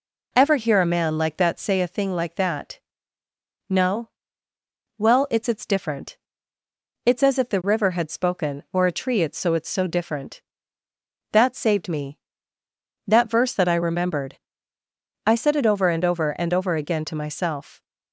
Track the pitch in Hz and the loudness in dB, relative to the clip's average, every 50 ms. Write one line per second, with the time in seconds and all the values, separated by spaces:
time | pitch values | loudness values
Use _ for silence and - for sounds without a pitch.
0 | _ _ _ _ _ _ _ 240 277 294 302 262 - 226 220 196 180 170 170 175 | _ _ _ _ _ _ _ 2 4 4 2 0 2 2 2 4 2 2 0 0
1 | 165 160 156 156 160 160 - - 180 175 - - - - 196 185 180 170 _ - | 0 0 0 0 -2 -2 0 0 0 0 0 -4 -2 -2 0 0 0 -2 _ -4
2 | 202 196 185 175 170 165 _ - 190 180 156 190 - _ - _ _ _ _ _ | -4 -2 -2 -4 -4 -4 _ -4 -4 -2 -4 -6 -10 _ -20 _ _ _ _ _
3 | _ _ _ _ _ _ _ _ _ _ _ _ _ _ 190 190 185 185 196 233 | _ _ _ _ _ _ _ _ _ _ _ _ _ _ 0 2 2 2 0 -4
4 | 233 _ _ _ _ _ _ _ _ _ _ _ _ _ _ _ _ _ _ - | -6 _ _ _ _ _ _ _ _ _ _ _ _ _ _ _ _ _ _ 0
5 | 208 220 240 262 277 - - 220 - - 220 - - - 196 196 - - 143 139 | 2 4 4 4 2 0 -2 -2 0 -2 -4 -4 -2 -2 -2 -2 -2 -6 -8 -8
6 | 151 - - _ _ _ _ _ _ _ _ _ _ _ _ _ _ _ _ _ | -10 -14 -18 _ _ _ _ _ _ _ _ _ _ _ _ _ _ _ _ _
7 | _ 233 254 - 277 277 262 269 247 _ - 190 175 196 214 226 220 185 170 180 | _ 0 2 4 2 2 2 0 -2 _ -2 -2 0 0 0 2 0 -2 0 -2
8 | 165 151 - - - 180 180 - 170 147 139 143 - _ - 185 180 180 170 - | -6 -6 -4 -2 -2 -2 -2 -2 -4 -6 -6 -8 -12 _ -2 0 0 0 0 -2
9 | - 254 247 208 165 151 - - - 175 165 165 - - - 196 185 175 151 175 | -4 -2 0 0 0 -2 -4 -4 -2 0 0 0 -2 -4 -4 -2 -2 0 -2 -4
10 | 170 - 160 139 135 - - - _ _ _ _ _ _ _ _ _ _ _ _ | -4 -2 -8 -8 -8 -10 -16 -20 _ _ _ _ _ _ _ _ _ _ _ _
11 | _ _ _ _ _ _ - 214 240 254 - - - 226 208 202 - - 165 147 | _ _ _ _ _ _ 2 2 2 2 0 -2 0 0 0 0 -2 -4 -4 -4
12 | 143 139 143 _ _ _ _ _ _ _ _ _ _ _ _ _ _ _ _ _ | -4 -8 -10 _ _ _ _ _ _ _ _ _ _ _ _ _ _ _ _ _
13 | _ - 196 233 240 220 - 226 254 247 - - 185 180 170 170 170 170 170 175 | _ 4 4 4 4 4 2 2 2 2 0 0 2 2 2 0 0 0 0 0
14 | 175 180 165 143 139 139 - _ _ _ _ _ _ _ _ _ _ _ _ _ | -2 -2 -2 -4 -4 -6 -12 _ _ _ _ _ _ _ _ _ _ _ _ _
15 | _ _ _ _ _ 220 226 233 - 294 294 302 233 220 208 190 196 175 165 165 | _ _ _ _ _ 0 0 2 2 0 0 2 2 2 2 2 2 0 2 2
16 | 175 175 180 165 160 151 143 - 175 170 175 185 180 190 165 156 147 - 170 156 | 0 0 0 0 -2 -2 -2 -2 -2 0 0 0 0 0 -2 -2 -2 -2 -2 -4
17 | 156 - 160 151 151 151 - - 185 170 151 139 - - - _ _ _ _ _ | -2 -4 -6 -6 -6 -6 -6 -4 -4 -4 -4 -6 -10 -14 -20 _ _ _ _ _
18 | _ _ | _ _